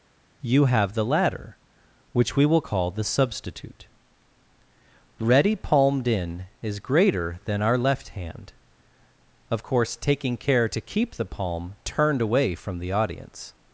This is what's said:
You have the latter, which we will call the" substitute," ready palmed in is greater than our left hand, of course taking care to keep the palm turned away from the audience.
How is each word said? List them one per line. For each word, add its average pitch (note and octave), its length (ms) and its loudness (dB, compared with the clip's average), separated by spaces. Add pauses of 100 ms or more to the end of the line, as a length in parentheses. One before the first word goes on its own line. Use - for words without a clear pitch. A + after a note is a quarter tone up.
(420)
You C3 220 4
have A2 300 2
the A2 100 2
latter, D#3 500 -2 (580)
which A#2+ 220 2
we C#3+ 120 4
will D#3 160 4
call F2+ 300 -2
the" G#2 120 -6 (140)
substitute," - 680 -4 (1300)
ready C#3+ 380 4
palmed C#3 500 2
in F2+ 380 -2 (160)
is G#2 180 -6
greater G2+ 640 0
than G#2 180 -2
our A#2 160 2
left B2+ 320 -2
hand, - 440 -12 (960)
of A2+ 140 -4
course A#2+ 320 0
taking C3 420 -2
care A#2+ 320 2
to G#2+ 140 -4
keep - 340 -4
the A2+ 100 -2
palm F2+ 500 -6 (100)
turned D3+ 360 0
away A2+ 320 0
from F2 260 -6
the F2+ 120 -6
audience. F2 640 -4 (180)